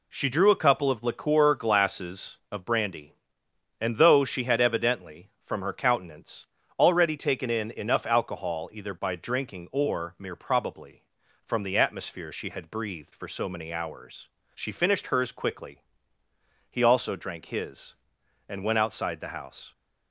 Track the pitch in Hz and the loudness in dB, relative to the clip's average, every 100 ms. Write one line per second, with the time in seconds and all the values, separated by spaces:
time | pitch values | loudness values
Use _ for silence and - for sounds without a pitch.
0 | _ - 139 143 202 196 151 131 139 117 | _ -4 -2 4 4 6 4 4 2 0
1 | 120 113 151 151 147 139 113 101 98 - | -2 -2 0 6 6 4 4 4 4 0
2 | 90 95 - - _ 104 90 113 104 85 | -8 -8 -12 -14 _ -10 -2 0 0 -6
3 | 76 _ _ _ _ _ _ _ 117 113 | -18 _ _ _ _ _ _ _ -4 4
4 | 165 147 135 - 123 117 123 110 117 117 | 6 6 4 -4 0 2 4 2 0 -2
5 | 87 78 98 _ _ 107 98 - 131 117 | -8 -18 -20 _ _ -4 -4 -2 0 0
6 | 90 78 - - - _ _ - 156 175 | -4 -16 -16 -18 -20 _ _ 2 4 6
7 | 165 151 151 131 120 117 107 - 107 131 | 2 0 -2 -2 0 -2 -2 -6 -2 -2
8 | 113 120 - 95 90 80 87 107 101 90 | 2 0 0 -6 -4 -4 -6 -8 -10 -4
9 | 95 90 117 127 135 92 87 139 135 90 | -4 -4 -4 -4 -4 -12 -6 -2 0 -2
10 | 85 _ 95 87 - 127 101 - 71 73 | -6 _ -12 -12 0 0 0 -10 -20 -20
11 | _ _ _ _ _ 110 98 98 131 101 | _ _ _ _ _ -4 0 2 2 0
12 | - - 80 - 95 95 78 110 110 85 | -10 -10 -10 -8 -8 -10 -8 -8 -8 -10
13 | 73 _ 87 - 98 90 80 82 82 67 | -14 _ -12 -6 -6 -6 -8 -6 -6 -8
14 | 64 - - _ _ - - 101 180 202 | -16 -18 -20 _ _ -12 -10 -2 0 0
15 | - 131 127 - 120 - 73 71 _ _ | 0 -2 -2 -2 -6 -4 -16 -16 _ _
16 | _ _ _ _ _ _ _ 123 117 123 | _ _ _ _ _ _ _ 4 6 6
17 | - 95 98 85 - 113 80 67 - _ | 2 -6 -6 -10 -6 -6 -6 -10 -20 _
18 | _ _ _ _ - 98 98 110 110 - | _ _ _ _ -10 -4 0 2 2 0
19 | 90 82 82 80 67 - - _ _ _ | -4 -4 -8 -10 -12 -16 -20 _ _ _
20 | _ | _